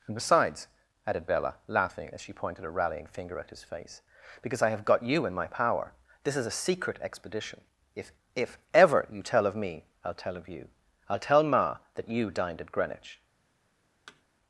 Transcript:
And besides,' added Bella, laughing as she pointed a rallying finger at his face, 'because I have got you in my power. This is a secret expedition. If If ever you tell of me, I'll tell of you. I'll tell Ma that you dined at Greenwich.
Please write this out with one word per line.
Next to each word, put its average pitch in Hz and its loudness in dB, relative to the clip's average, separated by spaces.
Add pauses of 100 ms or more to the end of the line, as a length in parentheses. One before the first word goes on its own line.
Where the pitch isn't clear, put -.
And 107 -8
besides,' 117 2 (380)
added 92 -4
Bella, 73 0 (100)
laughing 95 -2
as - -14
she - -16
pointed 90 -8
a 80 -8
rallying 82 -2
finger 87 -12
at - -14
his - -18
face, - -14 (400)
'because 127 -4
I 113 4
have 107 -6
got 113 6
you 127 0
in 90 -4
my 87 -4
power. 117 -2 (300)
This 139 -2
is 127 -2
a 101 -6
secret 185 -4
expedition. - -10 (320)
If - -12 (240)
If 123 -4 (160)
ever 151 8
you 104 -10
tell 104 4
of 98 2
me, 90 -6 (180)
I'll 87 -8
tell 92 -8
of 90 -14
you. 78 -14 (400)
I'll 98 -2
tell 147 6
Ma 117 2 (160)
that 87 -8
you 113 0
dined 85 -4
at 80 -14
Greenwich. - -4 (1300)